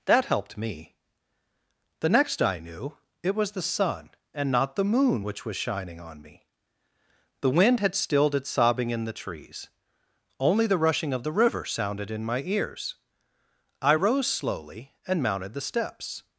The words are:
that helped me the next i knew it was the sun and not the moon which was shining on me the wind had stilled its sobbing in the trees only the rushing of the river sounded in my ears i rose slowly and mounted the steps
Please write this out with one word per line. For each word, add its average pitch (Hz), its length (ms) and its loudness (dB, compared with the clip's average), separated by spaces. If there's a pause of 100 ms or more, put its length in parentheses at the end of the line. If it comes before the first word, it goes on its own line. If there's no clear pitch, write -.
that 247 200 6
helped - 320 -2
me 101 380 -6 (1040)
the 160 100 0
next 247 320 2
i 95 180 2
knew 85 380 -10 (240)
it 190 140 -2
was 208 160 -2
the 190 100 -8
sun 117 480 -4 (240)
and 143 180 0
not 131 240 2
the 202 80 2
moon 202 420 2
which 101 220 -6
was 107 120 -4
shining 92 420 -4
on 80 240 -12
me 78 240 -20 (920)
the 131 100 2
wind 196 300 4
had 190 160 0
stilled 143 400 2
its 135 140 -2
sobbing 120 420 2
in 113 140 -2
the 113 80 -4
trees - 560 -12 (720)
only 202 280 2
the 190 100 2
rushing 156 360 0
of 123 100 -4
the 151 80 -4
river 160 340 2
sounded 104 460 -4
in 107 120 -4
my 120 200 -2
ears 170 540 -4 (840)
i 147 140 4
rose 226 340 2
slowly 90 680 -6 (140)
and 180 160 0
mounted 98 300 -2
the 135 80 -6
steps - 640 -6 (140)